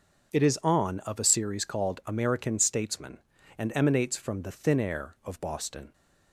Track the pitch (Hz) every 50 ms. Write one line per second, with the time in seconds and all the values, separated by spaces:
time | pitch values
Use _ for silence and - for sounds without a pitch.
0 | _ _ _ _ _ _ - 147 143 147 131 - - 160 165 156 104 92 95 98
1 | - 110 104 - 107 - - 113 107 104 101 101 - - - 107 98 95 92 -
2 | _ - 107 110 117 120 123 123 - 127 110 104 - - - 117 107 107 - -
3 | - - - - _ _ _ _ - - - - 113 113 - 143 143 147 139 131
4 | 123 127 - - - - 104 95 90 95 - - - 156 147 135 110 92 82 73
5 | 71 76 - _ _ 98 92 - - 82 78 73 - - - 69 69 - _ _
6 | _ _ _ _ _ _